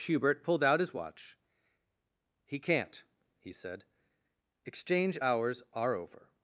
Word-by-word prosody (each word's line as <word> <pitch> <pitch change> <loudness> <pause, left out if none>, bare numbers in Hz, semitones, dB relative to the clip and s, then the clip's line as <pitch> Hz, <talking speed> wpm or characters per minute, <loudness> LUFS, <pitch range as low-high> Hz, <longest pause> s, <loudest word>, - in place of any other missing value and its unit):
Hubert 145 -2 +1
pulled 170 -1 +2
out 140 +3 +6
his 180 -1 -1
watch. 80 -2 -11 1.1
"He 140 0 -7
can't," 145 - 0 0.4
he - - -16
said." - - -12 0.8
Exchange 180 -1 0
hours 125 -1 0
are 115 +3 0
over. 85 - -10
140 Hz, 120 wpm, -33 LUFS, 125-170 Hz, 1.1 s, out